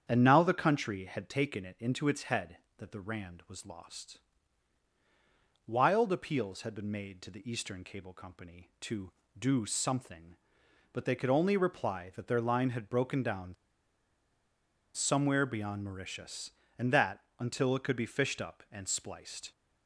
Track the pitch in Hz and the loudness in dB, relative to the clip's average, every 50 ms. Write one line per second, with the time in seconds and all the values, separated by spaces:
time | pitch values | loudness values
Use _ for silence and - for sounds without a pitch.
0 | _ - 117 120 123 131 135 156 175 180 180 - - 165 147 143 - - 104 95 | _ 4 6 8 10 10 10 10 10 6 2 4 4 4 4 4 0 -4 -4 -6
1 | 95 92 - 110 98 _ - 139 143 139 - 104 95 92 92 _ 113 120 127 - | -8 -6 -8 -8 -8 _ -2 -2 -2 0 -2 -8 -8 -8 -12 _ -2 -2 -2 2
2 | 151 143 139 - - - 127 104 90 82 80 - _ _ _ - 110 92 - 104 | 0 0 0 0 -2 -2 -2 -2 -2 -6 -16 -20 _ _ _ -16 -14 -12 -10 -10
3 | 90 101 113 107 98 87 87 85 - - 95 90 - 98 85 85 87 - - - | -8 -6 -6 -6 -6 -10 -14 -16 -16 -16 -16 -14 -14 -14 -16 -16 -16 -14 -16 -16
4 | - - - - _ _ _ _ _ _ _ _ _ _ _ _ _ _ _ _ | -14 -16 -20 -20 _ _ _ _ _ _ _ _ _ _ _ _ _ _ _ _
5 | _ _ _ _ _ _ _ _ _ _ _ _ _ - 110 120 131 156 190 220 | _ _ _ _ _ _ _ _ _ _ _ _ _ -2 4 6 6 6 6 6
6 | 240 196 180 - - - 156 131 107 98 92 - - 120 107 107 101 104 104 104 | 4 2 0 -2 -2 -2 0 0 0 -2 -6 -8 -10 -8 -8 -4 -4 -4 -4 -4
7 | 101 98 95 90 - - 90 110 - 120 117 - - - 101 92 90 - - 101 | -6 -8 -12 -14 -14 -14 -14 -12 -8 -6 -6 -6 -6 -8 -10 -10 -12 -10 -12 -12
8 | 90 95 90 - - 92 87 - 92 87 85 90 87 _ _ _ - - 117 104 | -12 -12 -16 -14 -16 -16 -14 -16 -18 -16 -16 -20 -20 _ _ _ -6 -6 -4 -4
9 | 92 90 _ _ _ _ _ 98 107 131 139 127 104 - - - - 143 131 127 | -4 -8 _ _ _ _ _ -2 2 2 2 2 2 0 -2 -2 0 0 0 0
10 | - - 87 82 82 85 87 _ _ _ _ _ _ _ _ _ _ _ - 123 | -4 -8 -18 -18 -18 -20 -20 _ _ _ _ _ _ _ _ _ _ _ -10 -4
11 | - - 127 - - 127 131 151 175 196 202 196 185 180 - - - 110 95 90 | -2 -2 -2 0 2 4 4 4 4 4 4 2 2 0 0 -2 -2 -2 -2 -4
12 | 87 95 - - 95 - 123 120 117 120 120 123 131 131 117 123 104 - 120 123 | -8 -10 -12 -14 -4 0 0 2 2 2 2 2 2 0 -2 -4 -6 0 0 0
13 | 127 127 - 139 120 117 104 95 90 92 90 _ _ _ _ _ _ _ _ _ | 0 2 -2 -2 0 -2 -4 -4 -8 -12 -14 _ _ _ _ _ _ _ _ _
14 | _ _ _ _ _ _ _ _ _ _ _ _ _ _ _ _ _ _ _ - | _ _ _ _ _ _ _ _ _ _ _ _ _ _ _ _ _ _ _ -4
15 | - - 143 139 143 139 139 139 139 127 117 107 104 104 101 101 101 98 95 95 | 0 2 2 4 4 4 4 4 2 2 0 -4 -4 -4 -4 -6 -6 -8 -8 -10
16 | 92 - - - - - - - - - _ _ _ _ _ - 120 123 127 143 | -10 -10 -12 -12 -12 -12 -12 -12 -12 -12 _ _ _ _ _ -2 0 4 4 4
17 | 110 95 101 - _ _ _ _ 120 117 - - 139 127 131 131 - - 127 117 | 4 4 -2 -12 _ _ _ _ -6 -6 0 0 2 2 2 0 0 -2 -2 0
18 | 113 - - - 139 - - - 104 82 - _ - _ - 101 95 - - - | -2 -2 0 -2 0 0 -2 -6 -6 -8 -10 _ -20 _ -14 -10 -6 -4 -4 -4
19 | - 104 90 87 90 - - - - - _ _ _ _ _ _ _ | -4 -10 -14 -12 -14 -14 -14 -12 -14 -14 _ _ _ _ _ _ _